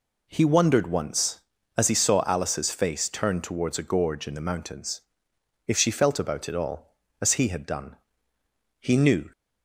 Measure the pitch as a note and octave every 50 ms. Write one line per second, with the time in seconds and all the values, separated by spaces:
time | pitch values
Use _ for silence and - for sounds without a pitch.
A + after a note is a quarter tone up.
0 | _ _ _ _ _ _ - - D#3+ D3+ D3 E3+ F3 D#3+ C#3 A#2 F2 E2+ E2+ F2
1 | D2+ C#2+ - - - - - - _ _ _ _ _ _ _ - A2 - A2 -
2 | - - G#2+ F#2 - - F#2 F2+ F2+ - - F#2+ - - - - G2 F2 D2+ -
3 | - - - - - G#2 F#2 F2 - - F2+ E2+ E2+ D#2+ - - E2+ - F#2+ F#2
4 | F2 D#2+ D2+ C#2+ - D2 C#2+ D2+ D2+ F2 F2 E2 D#2 - C#2 C#2 - - - -
5 | _ _ _ _ _ _ _ _ _ _ _ _ _ - A2+ - - A#2 - -
6 | C#3+ C#3+ C#3+ - F#2 - D2 D2 - - - F2 E2 C2+ C#2+ D2+ - _ _ _
7 | _ _ _ _ - - - - C3+ G#2+ F#2 D#2 C#2+ - E2 C#2+ C#2 C2+ - _
8 | _ _ _ _ _ _ _ _ _ _ _ _ _ _ _ _ - - B2 C3
9 | C#3+ C#3+ A2+ E2 C#2 - _ _ _ _ _ _